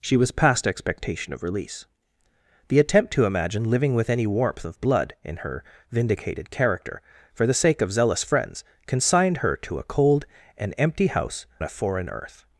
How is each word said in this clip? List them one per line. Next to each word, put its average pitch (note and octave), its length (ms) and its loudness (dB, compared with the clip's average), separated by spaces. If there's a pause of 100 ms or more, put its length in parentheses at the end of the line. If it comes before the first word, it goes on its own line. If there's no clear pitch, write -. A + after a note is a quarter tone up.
She - 160 2
was B2 140 2
past - 360 2
expectation - 640 -6
of - 120 -10
release. F2+ 420 -8 (800)
The C3+ 120 4
attempt G3 340 4
to B2 120 4
imagine G2 440 -2
living B2+ 260 2
with A2+ 140 0
any A#2 160 0
warmth G#2 400 -2
of - 160 -12
blood A#2 320 0 (100)
in D#2 140 -10
her C2 260 -10 (280)
vindicated A2 580 -2
character, - 520 -2 (320)
for A2+ 120 2
the B2 80 2
sake - 280 2
of F#2+ 100 0
zealous A2+ 320 2
friends, - 400 -2 (240)
consigned F3+ 500 2
her D2+ 200 0
to - 200 -8
a C2 60 -8
cold C#3+ 420 4 (320)
and - 200 -4
empty E3 300 2
house - 380 -4 (180)
a D2+ 60 -6
foreign F#2 400 -4
earth. - 360 -12 (160)